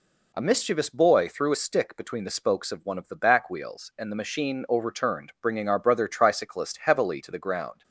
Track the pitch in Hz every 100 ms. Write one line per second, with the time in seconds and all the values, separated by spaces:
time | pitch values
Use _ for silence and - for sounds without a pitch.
0 | _ _ _ - 147 - - 160 147 123
1 | 170 127 85 - 143 143 - 185 - -
2 | - 117 95 - 113 95 - 90 98 92
3 | - 85 107 123 - 85 64 - - -
4 | 110 104 101 - 139 131 - 117 113 -
5 | 123 82 110 _ 117 110 104 101 120 117
6 | 104 - 110 - 110 92 78 - - 147
7 | 101 73 - 87 95 90 65 - _